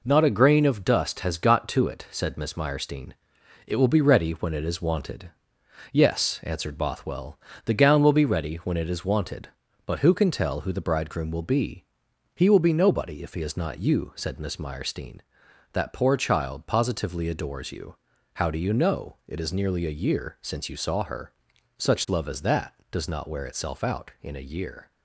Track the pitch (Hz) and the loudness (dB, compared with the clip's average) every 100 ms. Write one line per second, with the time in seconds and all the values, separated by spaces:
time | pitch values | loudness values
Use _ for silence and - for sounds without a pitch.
0 | 120 143 156 104 135 151 147 110 95 110 | 4 4 4 6 6 8 4 2 2 2
1 | 85 - 92 82 117 113 - - 87 67 | 2 -4 -4 0 4 2 2 0 0 -2
2 | - - 82 71 73 - 76 69 - 69 | -14 -6 -4 -4 -6 -4 -6 -6 -8 -10
3 | 65 - _ _ _ - - 110 127 156 | -10 -16 _ _ _ -20 -4 2 4 6
4 | 143 117 82 82 85 78 80 82 82 80 | 6 6 4 -2 -2 -2 -2 -2 -2 -2
5 | - - - _ _ _ _ - - 143 | -4 -12 -14 _ _ _ _ -20 -2 4
6 | 151 - - - - 80 78 73 73 65 | 4 4 -4 -4 -6 -6 -6 -4 -4 -4
7 | - 67 67 - - - - 104 139 147 | -8 -8 -10 -16 -20 -10 -4 4 6 6
8 | 147 147 143 87 76 82 - 85 82 87 | 6 6 2 2 -2 -6 -2 -2 0 -2
9 | 92 104 - - - _ _ _ - 85 | 0 0 -2 -8 -14 _ _ _ -6 2
10 | 151 - 98 - 78 71 95 90 82 80 | 4 4 2 2 -2 0 -4 -4 0 -2
11 | 78 - 80 82 82 139 82 60 _ _ | -2 -4 -4 -4 0 0 0 -6 _ _
12 | _ _ _ _ 190 202 170 160 196 127 | _ _ _ _ 6 6 6 4 2 2
13 | - 76 82 87 76 - 82 57 113 127 | -4 -8 -8 -6 -4 -4 -4 -2 0 0
14 | - - - 69 76 - 71 65 - - | 0 -6 -8 -6 -8 -6 -8 -6 -8 -8
15 | 64 - _ _ _ _ _ 95 - - | -10 -14 _ _ _ _ _ -4 -4 0
16 | 127 135 - 85 67 69 - 110 120 117 | 2 2 2 0 0 -8 0 0 2 -2
17 | 92 85 82 78 76 69 - - 50 - | -4 -2 -2 -2 -6 -6 -10 -12 -14 -18
18 | _ _ _ - 85 80 92 113 180 67 | _ _ _ -2 -2 0 0 2 0 -2
19 | 50 - - 78 78 95 98 90 82 76 | -8 -18 -12 -6 -4 -2 0 0 -2 -2
20 | 113 110 67 - - 73 - - - 87 | -2 -2 -4 -12 -10 -8 -8 -6 -2 -2
21 | - 60 60 _ _ _ _ _ - 123 | -4 -8 -10 _ _ _ _ _ 0 0
22 | - 87 71 71 90 139 - _ _ 90 | 0 -2 -2 -4 0 -2 -2 _ _ -6
23 | 76 76 69 73 65 - 71 67 120 64 | -4 -6 -6 -8 -8 -8 -8 -4 -4 -6
24 | - _ - 71 67 80 82 60 - _ | -10 _ -12 -10 -8 -8 -8 -10 -20 _